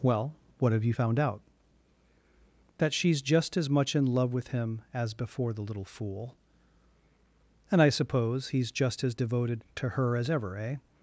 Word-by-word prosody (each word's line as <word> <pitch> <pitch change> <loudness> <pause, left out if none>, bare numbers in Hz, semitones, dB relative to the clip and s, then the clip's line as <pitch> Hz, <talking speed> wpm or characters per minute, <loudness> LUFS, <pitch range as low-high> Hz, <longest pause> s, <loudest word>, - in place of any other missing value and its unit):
Well, 130 +2 +2 0.2
what 125 -5 +3
have 110 -1 +2
you 115 0 +2
found 115 +2 +1
out?" 135 -9 +1 1.4
"That 155 -3 +2
she's 165 -3 +3
just 160 +5 +2
as 165 -6 +1
much 140 0 +3
in 140 -3 +4
love 125 0 +2
with 125 -1 -3
him 115 -3 -4
as 120 -3 -3
before 120 0 -4
the 105 -1 -8
little 100 -2 -8
fool!" 110 +3 -10 1.3
"And 170 -5 +7
I 150 - +9
suppose 125 0 0
he's 125 -4 0
just 125 -7 -1
as 125 -3 0
devoted 120 -2 -2
to 130 - -2
her 120 -3 +1
as 120 +6 -1
ever 105 - -2
eh?" 115 +7 -5
125 Hz, 175 wpm, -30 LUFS, 115-135 Hz, 1.4 s, I